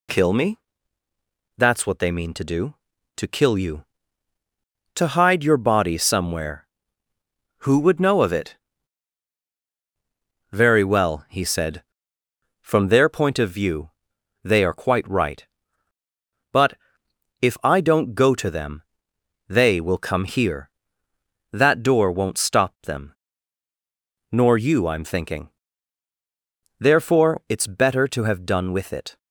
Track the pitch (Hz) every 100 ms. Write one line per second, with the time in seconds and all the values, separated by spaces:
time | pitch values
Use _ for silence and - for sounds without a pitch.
0 | - - 90 110 175 220 _ _ _ _
1 | _ _ _ _ _ - 120 120 - 90
2 | 90 87 82 82 80 85 123 - _ _
3 | _ - 101 - 139 101 90 76 _ _
4 | _ _ _ _ _ _ _ _ _ -
5 | 170 151 180 185 147 147 117 107 90 82
6 | - 104 87 82 76 71 _ _ _ _
7 | _ _ _ _ _ _ 139 139 160 170
8 | 190 202 101 82 - - _ _ _ _
9 | _ _ _ _ _ _ _ _ _ _
10 | _ _ _ _ _ 98 117 110 98 101
11 | 87 76 _ 95 87 - 80 78 _ _
12 | _ _ _ _ _ _ - 107 98 117
13 | 156 - 143 135 107 92 101 78 78 _
14 | _ _ _ _ 92 107 92 - - 120
15 | - 95 76 71 _ _ _ _ _ _
16 | _ _ _ _ _ 131 139 - _ _
17 | _ _ _ _ 123 - 127 185 160 160
18 | 131 107 135 127 98 78 73 76 _ _
19 | _ _ _ _ _ 98 123 90 82 92
20 | - 92 92 - 110 71 - _ _ _
21 | _ _ _ _ _ 104 143 120 120 123
22 | 98 87 95 87 - 113 95 _ - 71
23 | 69 _ _ _ _ _ _ _ _ _
24 | _ _ _ 113 120 113 120 151 85 80
25 | 80 92 80 76 76 _ _ _ _ _
26 | _ _ _ _ _ _ _ _ 123 156
27 | - 165 160 160 _ 110 - 95 131 127
28 | 135 123 110 95 92 92 92 95 - 71
29 | - _ _